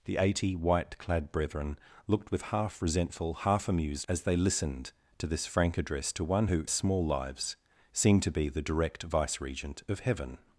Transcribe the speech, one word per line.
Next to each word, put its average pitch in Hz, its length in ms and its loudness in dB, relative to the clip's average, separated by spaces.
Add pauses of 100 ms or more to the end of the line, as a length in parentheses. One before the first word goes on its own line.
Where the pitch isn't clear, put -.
The 98 120 -2
eighty 95 380 2
white 85 420 2
clad 80 340 -2
brethren 76 460 -2 (300)
looked 104 240 0
with 92 120 -2
half 107 380 -4
resentful, 85 520 0
half 98 340 2
amused 78 400 0
as 87 140 -2
they 90 140 2
listened 80 560 0 (260)
to 80 100 -2
this 80 180 -2
frank 87 320 2
address 73 360 -4
to 90 100 -4
one 98 240 2
who, 85 220 0
small 95 380 0
lives, 67 500 -4 (380)
seemed 101 300 6
to 85 80 0
be 76 180 0
the 73 120 -2
direct 80 420 0
vice 80 360 0
regent 69 480 -8
of 101 120 -4
Heaven. 69 400 -6 (180)